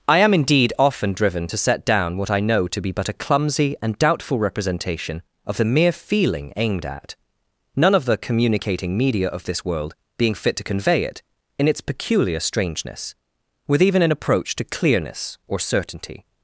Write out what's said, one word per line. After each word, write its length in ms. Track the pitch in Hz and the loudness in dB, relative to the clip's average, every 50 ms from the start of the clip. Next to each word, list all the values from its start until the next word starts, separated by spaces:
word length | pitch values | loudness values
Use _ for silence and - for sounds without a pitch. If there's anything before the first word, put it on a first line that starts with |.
| _ | _
I 100 | - 151 | 4 4
am 160 | 175 202 214 202 | 4 6 6 4
indeed 400 | 170 139 143 151 139 123 117 - - | 4 4 4 4 4 4 4 4 2
often 340 | 135 143 135 - - 98 95 | 2 2 2 0 -2 -2 0
driven 340 | - 107 98 87 87 85 | 2 0 0 2 0 -4
to 100 | 82 - | -4 -4
set 280 | 104 - 131 117 - - | -2 0 0 0 0 2
down 320 | - 110 101 90 85 87 | 0 2 2 2 0 -2
what 140 | 92 98 92 | -4 -2 0
I 80 | 104 101 | 0 0
know 280 | 104 110 113 104 90 | 2 2 2 2 0
to 140 | 87 - 101 | 0 -4 -4
be 100 | 87 95 | -4 -4
but 180 | 90 - 95 - | -4 -2 -4 -4
a 40 | - | -6
clumsy 600 | _ - - 147 143 151 151 139 - 147 139 143 - | _ -2 0 0 2 2 0 0 0 0 0 0 -4
and 160 | - 113 104 | -4 -4 0
doubtful 420 | _ 151 151 170 - - - 139 117 | _ 2 2 2 0 -2 -4 -2 0
representation 800 | 107 95 _ - 95 95 90 85 - 92 85 82 - - 80 80 - _ _ _ _ | 0 0 _ -2 -2 -2 -4 -2 -4 -6 -6 -6 -6 -8 -8 -10 -10 _ _ _ _
of 120 | - 104 | -6 -2
the 80 | - 113 | 0 0
mere 260 | 110 123 151 170 175 | 2 4 4 2 2
feeling 640 | 165 - - - 208 214 190 123 85 73 71 69 - | 0 -2 -4 -2 0 2 2 0 0 -2 -6 -8 -4
aimed 300 | - 117 110 101 90 73 | -4 -2 -2 -2 -2 -4
at, 300 | 69 69 69 - - - _ _ _ _ _ _ _ _ _ _ _ _ | -6 -10 -10 -14 -18 -20 _ _ _ _ _ _ _ _ _ _ _ _
none 180 | 135 151 190 202 | 2 2 4 4
of 120 | 180 127 | 2 2
the 120 | 123 110 | 0 -2
communicating 760 | - - - 120 113 120 117 107 101 - 107 92 80 87 87 92 | -2 0 -2 0 2 2 2 2 0 -2 -2 -4 -4 -2 -4 -2
media 320 | 107 131 139 120 98 92 | 0 0 0 0 0 -2
of 160 | 90 - 92 - | -2 -4 -6 -6
this 220 | - 87 - - | -6 -6 -4 -4
world 280 | 90 85 78 76 78 - _ _ _ _ | -4 -4 -4 -4 -8 -10 _ _ _ _
being 160 | - 120 113 104 | 0 0 0 0
fit 220 | - - 123 - | 0 -2 -2 -2
to 80 | - - | -2 -6
convey 400 | - 98 98 98 175 175 123 82 | -4 -6 -2 0 0 0 0 -2
it, 180 | - - - _ _ _ _ _ _ _ | -4 -8 -12 _ _ _ _ _ _ _
in 100 | - 143 | 0 0
its 140 | 151 147 - | 0 0 0
peculiar 580 | _ - 131 - - - 233 208 131 92 80 80 | _ -8 -8 -6 -2 0 2 2 2 2 0 -2
strangeness, 760 | - - - 113 98 85 82 - - - 52 - - - - _ _ _ _ _ _ _ _ _ _ | -4 -2 -2 -2 -2 -2 -4 -6 -8 -10 -12 -10 -12 -12 -14 _ _ _ _ _ _ _ _ _ _
with 140 | - 143 147 | 0 4 4
even 200 | 180 196 180 190 | 4 4 4 4
an 100 | 170 160 | 4 4
approach 440 | 156 - - - 120 95 - - - | 2 0 2 2 2 2 2 -4 -6
to 80 | - - | -6 -6
clearness 760 | _ - - - 160 120 95 78 65 - - - - - _ _ | _ -4 0 2 2 2 2 0 -4 -8 -10 -10 -10 -12 _ _
or 120 | - 98 92 | -6 -4 -4
certainty. 640 | - - - 104 87 - - 87 - - - - _ _ _ _ | -2 0 0 -2 -2 -4 -12 -14 -14 -14 -16 -18 _ _ _ _